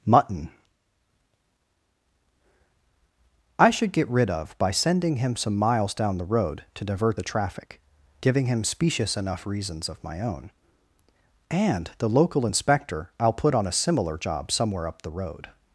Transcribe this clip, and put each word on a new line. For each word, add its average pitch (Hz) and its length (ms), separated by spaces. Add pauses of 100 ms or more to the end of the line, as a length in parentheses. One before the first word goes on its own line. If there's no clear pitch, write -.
Mutton 107 440 (3000)
I 214 100
should 226 220
get - 180
rid 123 220
of 80 260
by 95 140
sending 170 460
him 123 180
some 107 200
miles 104 380
down 101 240
the 87 80
road 92 480
to - 100
divert 104 360
the 98 60
traffic, - 580 (400)
giving 131 260
him 117 160
specious - 540
enough 95 280
reasons 98 440
of 80 160
my 82 160
own; 101 320 (1000)
and 156 480
the 113 100
local 135 380
inspector 101 760
I'll 113 140
put 147 220
on 107 120
a 90 60
similar 90 460
job 78 340
somewhere 98 340
up 82 140
the - 100
road. 80 380 (260)